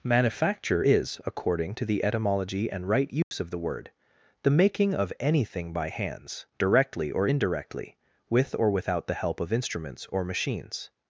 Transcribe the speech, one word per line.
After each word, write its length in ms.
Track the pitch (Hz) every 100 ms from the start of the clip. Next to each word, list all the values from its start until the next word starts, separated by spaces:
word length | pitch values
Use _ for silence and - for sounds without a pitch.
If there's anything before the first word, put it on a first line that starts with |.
"MANUFACTURE" 800 | 123 120 123 - 165 156 - 87
is, 400 | 139 107 64 - -
according 480 | - 92 85 82
to 100 | 107
the 200 | 107 107
etymology 680 | 104 113 107 98 95 98 107
and 180 | 92 90
right 240 | 113 139
use 280 | 139 - -
of 100 | 85
the 80 | 87
word, 320 | 82 64 - _ _ _ _ _
"the 60 | 139
making 440 | 147 196 - 202
of 180 | 151 95 -
anything 540 | 135 160 110 - 85
by 160 | 82 80
hands," 580 | - 95 65 71 - - _
directly 540 | 95 120 135 - 76
or 160 | -
indirectly, 760 | 101 139 98 78 - 67 - _ _ _ _
with 240 | 117 139 -
or 140 | 110
without 380 | 98 - 87 -
the 60 |
help 260 | 87 87 82
of 140 | 87
instruments 520 | 117 - 85 78 62 -
or 180 | 95 90
machines. 640 | 90 143 101 - - - _